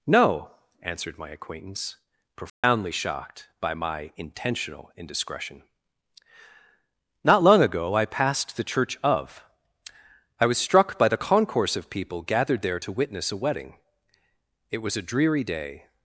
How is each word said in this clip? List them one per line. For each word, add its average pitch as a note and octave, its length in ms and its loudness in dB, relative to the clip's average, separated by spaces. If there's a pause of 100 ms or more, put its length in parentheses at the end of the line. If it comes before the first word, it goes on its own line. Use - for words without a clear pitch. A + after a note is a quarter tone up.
"No," D3 440 4 (300)
answered E2+ 380 -8
my D#2 100 -10
acquaintance, D#2+ 680 -12 (380)
profoundly G#2+ 560 -2
shocked - 580 -8 (120)
by E2 140 -4
my D#2+ 420 -6
intentional D#2 800 -8
indiscretion. D2+ 680 -10 (1600)
Not F3 220 6
long F#3 220 10
ago F2+ 320 0
I A2 100 2
passed - 500 -2
the A2 80 -4
Church - 380 -2
of. G2 420 -2 (960)
I A#2 60 6
was A#2+ 140 2
struck - 400 4
by A2+ 80 6
the - 100 2
concourse F#3+ 580 2
of F2+ 140 -8
people F2 320 -6
gathered A2 400 0
there F2+ 180 -2
to G2 140 -8
witness G#2 400 -6
a G2+ 60 -8
wedding. F#2+ 400 -6 (920)
It A2+ 100 -6
was A2 180 -4
a G2+ 40 -6
dreary C#3+ 420 0
day. D#2 440 -8 (180)